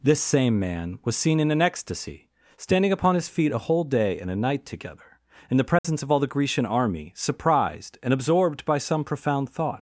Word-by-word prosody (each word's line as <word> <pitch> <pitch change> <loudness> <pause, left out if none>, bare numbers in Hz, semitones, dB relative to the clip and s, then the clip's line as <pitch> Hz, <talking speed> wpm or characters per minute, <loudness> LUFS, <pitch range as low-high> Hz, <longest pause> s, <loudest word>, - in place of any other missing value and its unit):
This 145 +1 +4
same 130 -8 +3
man 90 -1 -5
was 120 -1 -1
seen 155 +4 +2
in 150 0 +2
an 150 +2 +2
ecstasy, 175 +1 -3 0.3
standing 195 +1 +2
upon 185 -1 +3
his 175 -2 -1
feet 165 -3 +1
a 115 - -2
whole 165 +8 +1
day 115 - 0
and 90 - -7
a - - -4
night 130 +7 -1
together, - - -15 0.3
in 130 - +4
the 135 +2 +1
presence 170 -3 +1
of 140 - -6
all 145 - +5
the 145 - +1
Grecian 140 -2 0
army, 105 -9 -2
surprised - - 0
and 125 - -1
absorbed 155 +4 +2
by 150 -2 +2
some 155 +1 -1
profound 140 -2 -3
thought. - - -4
140 Hz, 205 wpm, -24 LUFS, 120-160 Hz, 0.3 s, all